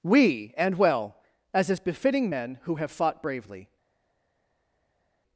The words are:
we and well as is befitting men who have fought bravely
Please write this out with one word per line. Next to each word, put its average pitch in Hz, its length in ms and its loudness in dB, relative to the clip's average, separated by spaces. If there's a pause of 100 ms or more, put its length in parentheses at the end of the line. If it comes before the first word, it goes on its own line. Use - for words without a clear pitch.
we 160 540 4
and 180 220 0
well 127 380 2 (360)
as 190 160 0
is 190 100 -2
befitting 254 520 -2
men 127 340 -8
who 170 120 -6
have 151 160 -6
fought - 320 -4
bravely 104 480 -10 (1700)